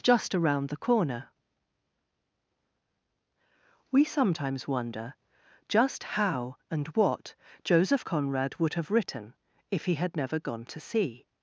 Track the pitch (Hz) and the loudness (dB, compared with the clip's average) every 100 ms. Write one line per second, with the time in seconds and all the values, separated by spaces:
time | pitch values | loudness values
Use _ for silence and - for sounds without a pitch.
0 | - 240 - 180 165 143 139 151 - 240 | 4 4 2 0 2 2 -2 -4 2 2
1 | 147 120 - _ _ _ _ _ _ _ | 2 -2 -10 _ _ _ _ _ _ _
2 | _ _ _ _ _ _ _ _ _ _ | _ _ _ _ _ _ _ _ _ _
3 | _ _ _ _ _ _ _ _ _ 262 | _ _ _ _ _ _ _ _ _ 4
4 | 302 - 220 165 139 131 - 131 117 110 | 4 4 2 2 -2 -4 -2 -2 -2 -6
5 | 117 - _ _ _ _ _ 208 262 - | -8 -12 _ _ _ _ _ 2 2 -2
6 | - - 202 139 123 - _ 156 147 220 | -6 -2 0 0 -6 -10 _ -4 -2 2
7 | 185 127 - - - - - 170 185 269 | 2 0 -10 -20 -20 -14 2 4 4 0
8 | - 160 139 135 135 - 160 170 156 220 | 0 -2 0 -2 -2 0 -2 0 0 0
9 | - 123 107 _ _ _ _ 180 - 147 | 0 -10 -12 _ _ _ _ -4 -2 -2
10 | 175 170 131 160 147 117 117 139 - 226 | -2 -2 -2 -4 -4 -8 -10 -14 -4 -2
11 | 156 113 _ _ | -2 -6 _ _